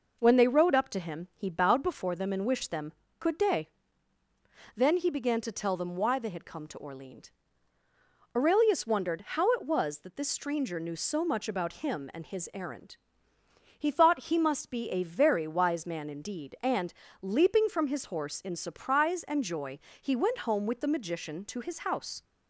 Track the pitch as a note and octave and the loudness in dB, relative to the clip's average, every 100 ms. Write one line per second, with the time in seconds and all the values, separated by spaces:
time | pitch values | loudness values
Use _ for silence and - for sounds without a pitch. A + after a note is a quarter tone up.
0 | _ _ A#3 B3+ B3 C#4 F4 C4+ - F#3+ | _ _ 6 8 6 6 6 4 0 -6
1 | E3 D3+ F3+ _ F#3+ E3 F3+ B3+ C4 - | -6 -8 -10 _ -6 2 4 4 2 -2
2 | F3+ F3 G3 F#3+ G3+ B3+ - D#3+ D3+ _ | -4 -2 -2 -2 0 -2 -2 -6 -8 _
3 | _ _ E4 D#4+ G4+ F3 D#3 _ _ _ | _ _ -4 2 2 2 -4 _ _ _
4 | _ _ _ _ _ - - - C4+ F4 | _ _ _ _ _ -20 -20 0 2 4
5 | F4 C4+ A#3+ A#3 A3+ - G#3 F3+ F3 F3 | 0 0 0 0 -2 -4 -2 -2 -4 -2
6 | G#3+ C4 A3 E3+ - D#3+ D3+ - D3 C3+ | 0 0 -4 -8 -10 -12 -12 -12 -12 -12
7 | C3+ C3 - _ _ _ _ _ _ _ | -14 -18 -20 _ _ _ _ _ _ _
8 | _ _ _ A#3+ D4+ G4+ A4+ F#4 A3 G#3+ | _ _ _ 0 4 6 4 2 0 -2
9 | F3+ E3 - - G4 B4 B3+ D4+ D3+ D#3 | 0 -4 -6 0 2 2 0 0 0 -4
10 | F#3 - C#4+ - C#4+ D4 B3 F3 E3+ E3 | -12 -8 -6 -4 -4 -2 -2 -4 -6 -6
11 | - D4+ F4 A3 - F#3 E3+ - D#4 E3+ | -4 -2 0 -2 -2 -4 -4 -4 -4 -4
12 | C3+ E3 D#3+ F#3+ - G3 F3 A2 - - | -6 -10 -8 -8 -8 -8 -8 -10 -16 -20
13 | _ _ _ _ _ _ _ _ D4 C#4 | _ _ _ _ _ _ _ _ -2 6
14 | E4 E4+ - E4 D#4 C#4+ - A#3+ A#3+ F#3 | 6 6 0 2 2 0 -4 -6 -2 -2
15 | E3+ F3 D4+ G3 D#3 D#3+ F3+ E3+ E3+ D#3+ | -4 4 4 4 0 2 2 0 -4 -6
16 | D3 C#3+ E3 F#3 C#3 - B3+ A#3 F3 - | -6 -8 -8 -8 -10 -4 0 0 -2 -8
17 | - - F#3+ A3+ F4+ A4 A4 E4+ D4 C#4 | -20 -10 -2 4 6 6 2 0 0 -2
18 | - E3 D3 - F#3+ E3+ F3 - - C4+ | -4 -4 -4 -6 -8 -6 -8 -10 0 2
19 | D#4 F4+ - D4 G3 E3 C#3 C#3 - - | 2 -2 -2 -2 -2 -4 -6 -10 -16 -10
20 | - B3 F#4+ B4+ - G#3 G#3 B3 C#4+ D4+ | -2 0 0 0 0 0 0 -2 -2 -2
21 | F3+ E3+ - D#3 G#3 B3 C#4 E4 F#4+ - | -2 -6 -6 -8 -8 -8 -8 -6 -4 -4
22 | - - _ _ | -6 -14 _ _